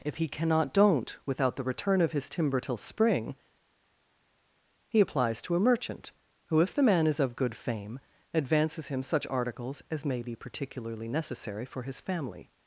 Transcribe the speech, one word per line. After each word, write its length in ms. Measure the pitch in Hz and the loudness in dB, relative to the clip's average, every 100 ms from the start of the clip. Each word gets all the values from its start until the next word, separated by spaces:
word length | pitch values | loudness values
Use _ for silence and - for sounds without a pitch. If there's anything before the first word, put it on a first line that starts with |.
If 140 | 147 - | -6 -4
he 100 | - | -4
cannot 460 | - 160 160 147 | -2 2 2 2
don't 440 | 202 208 147 - - | 6 6 4 0 -8
without 300 | - 131 131 | -6 0 0
the 80 | 131 | 0
return 380 | 123 123 - 190 | -4 -2 0 2
of 100 | 165 | 2
his 180 | 151 - | 0 -4
timber 300 | - 151 131 | -2 0 0
till 200 | - 117 | -2 -6
spring, 580 | - - 226 143 117 135 _ _ _ _ _ _ _ _ _ _ _ _ _ _ _ | -6 0 2 2 -2 -10 _ _ _ _ _ _ _ _ _ _ _ _ _ _ _
he 100 | 220 | 4
applies 420 | 190 147 120 113 | 4 4 0 0
to 120 | - | -2
a 40 | 170 | 2
merchant, 520 | 226 240 - - - _ _ _ _ | 4 2 0 -8 -12 _ _ _ _
who 120 | 156 | 2
if 140 | 175 | 4
the 100 | - | 4
man 240 | 262 175 160 | 4 6 4
is 120 | 147 | 2
of 160 | 135 | 0
good 200 | 120 127 | 0 -2
fame, 440 | - - 113 101 127 _ _ _ | -2 -4 -4 -6 -10 _ _ _
advances 540 | 165 131 156 156 - - | -2 2 2 2 -2 -4
him 160 | 131 | -4
such 240 | 131 151 - | 0 -2 0
articles 540 | 131 120 117 120 139 - | -2 -4 -4 -8 -8 -8
as 160 | 156 | -6
may 160 | 143 127 | -2 -4
be 140 | 120 | -4
particularly 720 | 117 - - 139 - 113 110 113 | -8 -10 -8 -6 -6 -8 -6 -4
necessary 580 | 139 151 120 - 101 | -4 -4 -8 -6 -6
for 180 | 127 135 | -6 -8
his 160 | 120 127 | -8 -8
family. 500 | - 180 131 87 - _ | -6 -4 -6 -8 -16 _